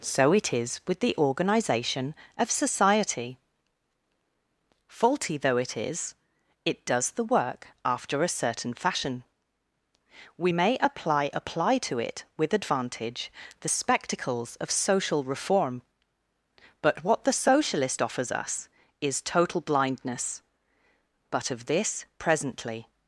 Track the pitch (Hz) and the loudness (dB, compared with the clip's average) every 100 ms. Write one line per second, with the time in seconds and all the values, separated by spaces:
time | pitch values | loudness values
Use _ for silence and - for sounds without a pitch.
0 | - - 135 208 - 123 120 - - 180 | -4 2 4 4 2 -2 -2 -6 -6 0
1 | 240 - 139 131 185 220 - 120 120 139 | 0 2 2 2 2 2 2 0 0 -4
2 | 131 - - - 233 - 294 - 196 214 | -4 -8 -16 -4 -2 0 -2 4 4 4
3 | 196 - 120 127 _ _ _ _ _ _ | 2 -4 -8 -12 _ _ _ _ _ _
4 | _ _ _ _ _ _ _ _ _ - | _ _ _ _ _ _ _ _ _ 0
5 | 233 277 - 147 139 123 127 117 110 170 | 2 2 -2 0 2 2 0 -4 -4 -4
6 | - - _ _ _ _ - - - 123 | -8 -12 _ _ _ _ -4 -4 0 0
7 | 123 - 226 233 123 - - _ - 123 | 0 -2 2 2 2 -6 -16 _ -2 -2
8 | - 143 175 - 123 113 120 120 180 - | -2 0 0 0 -2 -2 -6 -2 -2 -2
9 | 143 123 - _ _ _ _ _ _ _ | -4 -6 -10 _ _ _ _ _ _ _
10 | _ - - - 180 175 185 262 277 - | _ -20 -20 -2 2 4 2 2 0 0
11 | 165 147 143 - - 170 180 262 - 127 | 0 2 2 -2 -6 0 2 2 0 -4
12 | 113 - - - 156 - - 135 123 - | -4 -8 -16 -4 0 0 0 0 -2 -6
13 | 113 123 - - - - - - - 254 | -8 -8 -14 -14 -20 -8 -4 -2 0 0
14 | - - - 120 120 - 156 - - 196 | 0 -4 -2 -4 -6 -8 -4 -2 2 2
15 | - 156 131 135 - 196 143 123 _ _ | 2 -2 -2 -6 0 2 2 -4 _ _
16 | _ _ _ _ _ _ - _ 156 - | _ _ _ _ _ _ -20 _ 0 2
17 | 170 226 - 254 - 269 294 165 131 - | 0 2 2 2 4 4 2 -2 -2 -2
18 | 117 - 123 - - - - _ _ _ | -2 -2 -2 -4 -4 -8 -10 _ _ _
19 | 143 135 - 175 175 175 - 143 135 131 | -4 -4 0 2 2 0 0 2 2 -2
20 | 131 120 - - _ _ _ _ _ _ | -6 -6 -8 -10 _ _ _ _ _ _
21 | _ _ _ 135 - 120 120 160 220 - | _ _ _ -4 -4 -8 -2 0 0 -6
22 | - _ - 156 139 - 120 113 - _ | -12 _ 0 2 0 -6 -8 -10 -12 _